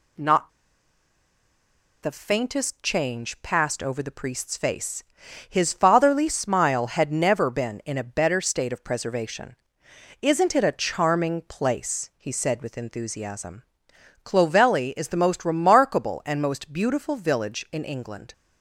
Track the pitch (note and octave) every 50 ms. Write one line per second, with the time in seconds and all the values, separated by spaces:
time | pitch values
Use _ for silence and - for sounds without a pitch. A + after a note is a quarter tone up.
0 | _ _ _ - D3 D3+ D3+ - - _ _ _ _ _ _ _ _ _ _ _
1 | _ _ _ _ _ _ _ _ _ _ _ _ _ _ _ _ _ _ _ _
2 | - D3+ - - - - G#3 G#3+ B3 B3 - C#4 B3+ - - _ - - - F#3
3 | D3 B2+ A#2+ A#2 A#2 - - _ - - F#3 E3+ D#3 D3 - - - C3+ B2+ C#3+
4 | C3+ C3+ - - - C3 B2+ - - - - - - C3 G2 - - - - -
5 | - _ _ _ - - - - - _ - F#3 F3 - - _ - F#3 G3+ B3+
6 | C#4 C#4+ C#4+ C#4 D4+ D#4+ - - - G#3 G3 F#3 E3+ C#3+ C3+ A#2+ A#2+ A#2 - E3+
7 | D#3 D3 D3+ D#3 E3 F#3 G#3+ G#3 F3 C3 A#2+ C#3+ B2+ A#2 G#2+ G2+ _ D3+ C#3 C3+
8 | A#2+ A#2+ _ D3+ D#3 D#3+ F3+ F#3+ - - - - C3 B2 B2 - _ - B2 A#2
9 | - A#2+ A#2+ A#2+ A2+ G#2+ - - G#2 - B2 _ _ _ _ _ _ - - -
10 | - - - _ - C#4 D4+ D4+ F#4 F4 - D4 G#3+ D#3+ - - - - - -
11 | E3+ D#3+ E3+ F3 E3+ E3 E3+ E3 - _ - - C#3+ C3 A#2+ - - - - -
12 | - - _ _ _ C3+ B2 - - C#3+ A#2+ A#2 - A2+ - B2 A#2 A2+ - A#2
13 | A#2 A2 - A2 G#2 G2+ G2+ G2+ - F2 F2 A2 _ _ _ _ _ _ _ _
14 | - - _ _ _ - - F#3+ F3 D#3 D#3 G3 A#3+ B3+ G#3 D3 B2 C3 - -
15 | D#3+ - - F3 F3 F#3 F3+ - - E3+ D#3+ E3 E3+ F3+ G#3 B3+ C4+ - - F3
16 | - A2 F#2 - _ - D3 C#3+ D3 C#3+ C#3 - - - C#3+ E3 G3+ B3 C4+ D4
17 | - - D4 B3 E3+ D#3+ C#3 A#2 G#2+ G#2 A2 - - _ - D#3 - - D3 C3
18 | A#2 G#2+ G#2 G2 - - - _ _ _ _ _